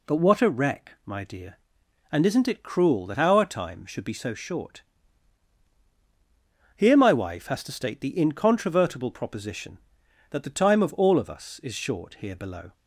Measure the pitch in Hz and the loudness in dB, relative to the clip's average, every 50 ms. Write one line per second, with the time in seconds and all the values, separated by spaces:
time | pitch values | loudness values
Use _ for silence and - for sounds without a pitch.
0 | _ - 147 156 170 185 208 - 254 214 139 113 139 139 - - _ - - _ | _ -2 0 4 4 4 4 4 4 0 2 0 -2 -2 -2 -6 _ -20 -20 _
1 | _ - 101 101 98 - - 92 90 90 - _ _ _ _ _ _ _ _ _ | _ -10 -10 -10 -10 -10 -12 -14 -14 -16 -18 _ _ _ _ _ _ _ _ _
2 | _ _ - 147 160 208 196 254 247 247 214 - - - - 180 180 170 127 98 | _ _ 0 2 2 4 4 2 0 0 -4 -6 -10 -6 0 2 4 4 4 2
3 | 90 92 98 135 156 175 196 214 208 - - 110 90 85 87 - 87 - - 120 | -2 -6 -2 0 2 4 4 4 2 0 -4 -8 -8 -8 -10 -14 -16 -12 -12 -10
4 | 104 - 110 - - 127 110 - - - 180 147 92 - - - _ _ _ _ | -8 -8 -8 -6 -8 -8 -8 -8 -10 -8 -8 -8 -8 -10 -16 -20 _ _ _ _
5 | _ _ _ _ _ _ _ _ _ _ _ _ _ _ _ _ _ _ _ _ | _ _ _ _ _ _ _ _ _ _ _ _ _ _ _ _ _ _ _ _
6 | _ _ _ _ _ _ _ _ _ _ _ _ _ _ _ _ 196 226 277 285 | _ _ _ _ _ _ _ _ _ _ _ _ _ _ _ _ 4 6 6 8
7 | 262 226 165 120 95 85 87 87 - - 135 - - - 131 - - 113 - _ | 8 6 4 4 0 -4 -6 -10 -8 -8 -8 -8 -8 -14 -10 -6 -6 -8 -6 _
8 | - 139 - 185 160 156 143 - - 220 233 220 - 190 156 180 180 - - 135 | -8 -6 0 0 0 0 0 2 2 2 2 2 -2 0 0 2 0 0 -2 -6
9 | 127 120 - - 123 110 - 107 101 104 - - - - 95 - _ _ _ _ | -8 -8 -6 -8 -10 -10 -8 -10 -10 -10 -10 -12 -14 -16 -18 -20 _ _ _ _
10 | _ _ _ _ _ _ - 143 - 151 - - 185 202 208 214 202 170 - - | _ _ _ _ _ _ -10 -8 -8 -8 -2 2 4 4 4 4 2 0 0 2
11 | 190 190 185 143 101 - 76 - - - - - - 131 104 - - - 120 90 | 4 4 4 4 2 -2 -12 -16 -16 -18 -18 -12 -12 -10 -10 -8 -6 -4 -6 -6
12 | 87 - - - - 98 92 90 101 95 92 87 85 95 _ _ _ | -6 -14 -16 -12 -12 -12 -10 -10 -12 -12 -12 -12 -14 -18 _ _ _